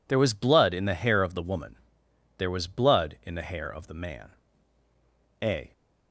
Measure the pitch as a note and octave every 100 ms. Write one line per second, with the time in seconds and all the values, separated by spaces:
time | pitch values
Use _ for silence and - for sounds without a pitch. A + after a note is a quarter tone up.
0 | - C3+ C#3 G#2 B2 D#3 G2+ F2+ G2+ F2+
1 | A#2+ G#2 F#2 F2+ E2+ F#2 C2+ - _ _
2 | _ _ _ - F#2 F#2 F2 F2+ C3 A2+
3 | D#2 D#2 - E2+ E2 F2 D2+ B1+ - E2
4 | F2 B1+ G#1+ _ _ _ _ _ _ _
5 | _ _ _ _ A2 E2 B1 _ _ _
6 | _